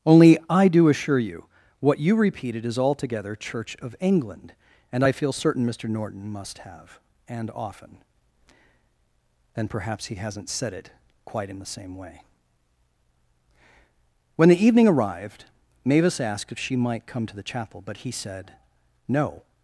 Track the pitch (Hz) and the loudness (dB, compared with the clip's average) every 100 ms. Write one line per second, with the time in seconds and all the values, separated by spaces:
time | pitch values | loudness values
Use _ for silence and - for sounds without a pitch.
0 | - 165 165 160 - 180 196 170 165 139 | 8 10 10 8 2 2 4 6 4 2
1 | - 135 107 82 _ _ _ _ 135 143 | 0 -2 -2 -8 _ _ _ _ 0 2
2 | 151 220 202 - 127 113 117 117 131 143 | 0 2 2 -2 -8 -6 -6 -2 -2 -2
3 | 131 110 98 107 - 120 110 - 127 117 | -4 -6 -8 -10 -10 -10 -10 -12 -14 -4
4 | 185 190 113 82 87 _ _ _ _ 123 | 0 0 0 -14 -20 _ _ _ _ 0
5 | 135 131 147 - 160 131 120 113 113 110 | 0 0 -6 -2 -2 0 -4 -4 -6 -6
6 | 104 98 104 101 95 - - 85 - - | -6 -10 -12 -12 -14 -18 -20 -20 -20 -20
7 | _ _ - 117 110 - 107 - - - | _ _ -14 -10 -10 -10 -12 -12 -20 -20
8 | _ _ _ _ _ _ _ _ _ _ | _ _ _ _ _ _ _ _ _ _
9 | _ _ _ _ _ - 107 113 95 107 | _ _ _ _ _ -8 -6 -6 -6 -8
10 | - 98 107 101 92 - 120 90 - _ | -8 -10 -10 -10 -10 -8 -8 -10 -18 _
11 | _ _ - 113 101 98 98 - 95 92 | _ _ -10 -10 -8 -12 -14 -14 -14 -16
12 | 90 78 _ _ _ _ _ _ _ _ | -18 -20 _ _ _ _ _ _ _ _
13 | _ _ _ _ _ _ _ _ _ _ | _ _ _ _ _ _ _ _ _ _
14 | _ _ _ - 170 175 220 233 226 147 | _ _ _ 6 6 8 6 6 6 4
15 | 101 87 104 - - _ _ _ 123 147 | 0 -6 -14 -16 -20 _ _ _ 2 2
16 | 175 - 117 104 - 120 - 127 120 117 | 2 -2 -6 -6 -10 -12 -6 -2 -2 -6
17 | - 123 110 101 - 127 107 95 101 104 | -8 -8 -8 -10 -10 -10 -10 -14 -16 -12
18 | 131 - 107 95 92 - _ _ _ _ | -12 -12 -12 -14 -16 -20 _ _ _ _
19 | - 135 123 76 _ _ | -4 -2 -2 -8 _ _